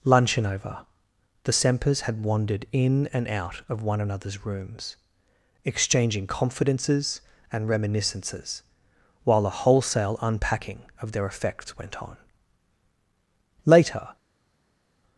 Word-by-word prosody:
Luncheon 125 -4 +5
over, 95 0 -7 0.6
the - - -1
Sempers 130 +3 +3
had 110 -3 -5
wandered 105 -1 -1
in 135 +2 +2
and 125 -1 -3
out 100 -6 -5
of 115 -3 -5
one 105 -1 -1
another's 100 0 -6
rooms, 100 +1 -8 0.7
exchanging 110 -6 +2
confidences 140 +4 0 0.3
and 110 -1 -4
reminiscences, 105 -3 -2 0.6
while 110 -3 +5
a 95 - -4
wholesale 115 -4 +3
unpacking 110 -3 -3 0.2
of 110 - -8
their 100 -2 -2
effects 95 - -7
went - - -12
on. - - -14 1.5
Later 165 0 +7
110 Hz, 105 wpm, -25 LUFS, 105-125 Hz, 1.5 s, Later